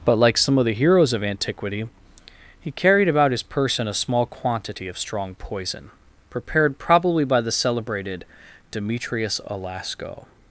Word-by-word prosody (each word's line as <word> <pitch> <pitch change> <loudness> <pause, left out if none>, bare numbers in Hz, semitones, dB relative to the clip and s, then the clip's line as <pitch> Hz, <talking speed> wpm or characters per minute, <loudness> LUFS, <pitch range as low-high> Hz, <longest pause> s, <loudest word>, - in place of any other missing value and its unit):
But 120 -1 +4
like 115 -1 +5
some 135 0 +5
of 130 - +3
the 115 - +1
heroes 155 - +5
of 110 -3 -2
antiquity, 100 +1 -4 0.7
he 155 - -9
carried 195 +6 +4
about 145 -4 +4
his 120 - -2
person 130 -5 -1
a 105 - -5
small 120 +3 0
quantity 115 -6 -6
of 90 - -10
strong 95 -3 -6
poison, 95 -4 -8 0.4
prepared 150 -3 0
probably 170 -2 +3
by 130 -3 +2
the 115 0 -5
celebrated 110 -7 -2 0.5
Demetrius 110 0 -3
Alasco. 95 -2 -9
120 Hz, 150 wpm, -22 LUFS, 105-140 Hz, 0.7 s, like